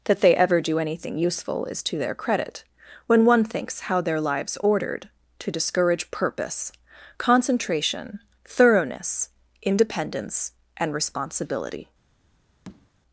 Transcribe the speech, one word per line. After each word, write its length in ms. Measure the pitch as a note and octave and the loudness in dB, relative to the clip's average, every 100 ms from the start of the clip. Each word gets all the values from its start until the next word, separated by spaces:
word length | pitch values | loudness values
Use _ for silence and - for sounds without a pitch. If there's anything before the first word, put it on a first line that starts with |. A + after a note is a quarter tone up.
That 160 | - G3+ | 2 4
they 140 | F#3+ | 6
ever 260 | E3 F3+ E3+ | 6 4 2
do 180 | E3 D#3+ | 2 -2
anything 380 | D#3 E3 D#3+ D3+ | -2 -6 -8 -2
useful 480 | F3 - - - | -2 -2 -6 -6
is 180 | - - | -6 -6
to 160 | - D#3+ | -6 -4
their 160 | B2+ | -4
credit, 480 | - - G3+ - - _ _ - - - | -6 -2 -2 -2 -10 _ _ -20 -20 2
when 180 | A#3 | 6
one 180 | A3+ A#3+ | 8 6
thinks 380 | A3 - - - | 2 -4 -8 -12
how 200 | - F#3 | -2 -2
their 180 | E3 D#3 | 0 -2
lives 380 | D3+ C#3 - - | 0 -2 -4 -2
ordered 520 | G#3 G#3 - - - _ _ _ | 2 2 -2 -8 -12 _ _ _
to 120 | - | -8
discourage 580 | D#3+ - - F3 E3+ - | -4 -2 2 2 2 -4
purpose, 640 | - F3+ - - - - _ _ - - _ | -4 -4 -2 -8 -8 -10 _ _ -20 -20 _
concentration, 1040 | - B3 B3+ B3 - D#3+ - F2+ - G3+ _ _ | 4 4 4 -2 0 -2 -2 -6 -10 -14 _ _
thoroughness, 840 | _ - B3 G#3 C3+ - - - - _ _ _ | _ 4 6 6 2 -6 -8 -8 -8 _ _ _
independence 920 | G3 G3+ A3 - D#3 C#3+ G#2 - - _ _ - | -2 2 2 2 -4 -6 -8 -8 -10 _ _ -4
and 160 | E3 | -4
responsibility. 960 | D3 - C#3 C3+ - D3+ B2+ C2+ - - _ _ _ _ _ _ _ - - _ _ _ | -2 -4 -6 -6 -6 -6 -4 -6 -10 -14 _ _ _ _ _ _ _ -20 -20 _ _ _